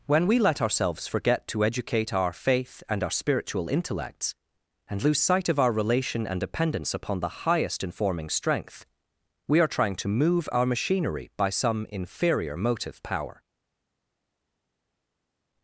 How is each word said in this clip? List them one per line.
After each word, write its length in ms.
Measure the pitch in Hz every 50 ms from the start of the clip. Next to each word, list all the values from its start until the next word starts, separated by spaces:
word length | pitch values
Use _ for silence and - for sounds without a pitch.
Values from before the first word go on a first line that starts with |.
| _
When 180 | - 147 160 175
we 140 | 180 233 254
let 220 | 220 180 147 -
ourselves 460 | 123 107 - - 101 90 85 - -
forget 420 | - - 107 - 120 123 - _ -
to 160 | - 107 107
educate 480 | 110 117 123 - - 127 113 110 - 107
our 180 | 95 92 87
faith 520 | 85 - - 135 127 127 127 - - - - -
and 140 | 107 101 92
our 80 | 82
spiritual 560 | - - - 143 139 127 - - - 98 85
intellects, 640 | - 135 170 170 - 107 82 65 60 - _ - - - _ _ _ _ _ _ _ _ _ _ -
and 140 | 107 98 107
lose 160 | 147 151 -
sight 300 | - - 180 190 185 -
of 100 | 151 139
our 140 | 131 123 110
relation 520 | 110 104 110 120 131 127 - - 113 113
and 160 | - 92 92
dependence 540 | 95 - - - 165 165 139 90 73 - -
upon 260 | - - - 101 92
the 260 | 85 85 - - -
highest 380 | 165 170 170 113 87 - - -
informing 460 | 90 - - 107 98 90 82 78 76
strength, 560 | - - - 160 147 110 - - - - - _ _ _ _ _ _ _ _ _ _ _ _
we 120 | - 147 165
are 80 | 165
trying 280 | 147 - - 117 101 95
to 120 | - -
move 400 | 101 101 117 147 170 175 175 156 -
our 160 | - 120 127
machinery 640 | 127 123 117 - - 185 190 160 101 78 69 62 - _
by 140 | - 101 98
some 380 | - - - 117 113 110 107 -
inferior 680 | 104 95 90 - - - 175 170 156 113 85 73 73
motive 460 | 82 98 120 120 113 - 76 - -
power. 400 | - - 98 80 73 64 - - _ _ _ _ _ _ _ _ _ _ _ _ _ _ _ _ _ _ _ _ _ _ _ _ _ _ _ _ _ _ _ _ _ _ _ _ _ _ _ _ _ _ _ _